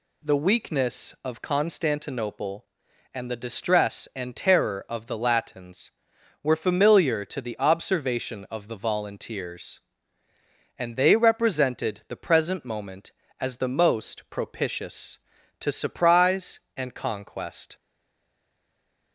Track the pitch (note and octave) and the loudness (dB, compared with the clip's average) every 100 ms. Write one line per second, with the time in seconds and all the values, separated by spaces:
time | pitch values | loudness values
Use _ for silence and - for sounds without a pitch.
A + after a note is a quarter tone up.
0 | _ _ D3 C#3+ D#3+ A3+ - D3 B2+ - | _ _ 0 2 4 0 0 0 0 0
1 | - - C3 A#2+ - C#3+ E3 - D#3 D3 | -4 -6 -10 -8 -2 0 0 0 0 -2
2 | - B2+ G#2+ - G2 G2+ _ _ _ _ | -4 -4 -4 -4 -6 -6 _ _ _ _
3 | _ C3 B2 A#2+ B2 - - F3 A#2+ - | _ -10 -6 -6 -2 -4 2 2 4 -2
4 | - C3+ B2+ A#2+ F#3+ F3+ A#2 G2 - A#2 | -6 -6 -8 -2 4 4 4 -4 -6 -8
5 | A2+ A2+ A#2+ A#2 - F#2+ F2+ F2+ - _ | -6 -2 2 2 0 -16 -16 -14 -16 _
6 | _ _ _ _ D3+ D#3 F#3 F3+ G#3 G#3 | _ _ _ _ 0 2 2 4 6 6
7 | D3+ G#2+ G2+ - A#2+ - C#3 E3+ - F3+ | 4 -2 -4 -6 -8 -2 2 2 0 0
8 | C3 A#2+ - G#2+ G2+ A2+ G#2 G#2+ A2+ G#2+ | 0 -4 -4 -10 -8 -10 -8 -4 -2 -2
9 | G#2 G2+ - G#2 F2+ F2 - - _ _ | -4 -10 -8 -6 -8 -10 -12 -12 _ _
10 | _ _ _ _ _ _ _ - A#2+ A#2 | _ _ _ _ _ _ _ -10 -8 2
11 | C#3+ G#3+ A3+ A3+ A3+ D#3 C3+ B2+ A#2 G2+ | 4 6 4 4 0 2 0 0 -4 -4
12 | _ A#2+ - E3 D#3+ F#3 B2+ G#2+ G2+ F#2+ | _ -12 2 2 2 -4 -4 -6 -8 -12
13 | - _ _ _ C3 B2 B2+ C3+ E3+ A2+ | -16 _ _ _ -6 -2 -2 2 2 2
14 | - - _ - A2 - C3+ - F#2 - | -2 -4 _ -6 -6 -4 -4 -4 -6 -4
15 | - - _ _ _ _ - - C#3+ - | -4 -8 _ _ _ _ -2 0 -2 2
16 | E3+ F3 F3+ F#3+ - - _ - B2+ - | 4 6 4 2 -4 -6 _ -10 -10 -6
17 | B2+ G2+ G2+ - F2 - - - _ _ | -4 -4 -8 -8 -6 -6 -10 -12 _ _
18 | _ _ _ _ _ _ _ _ _ _ | _ _ _ _ _ _ _ _ _ _
19 | _ | _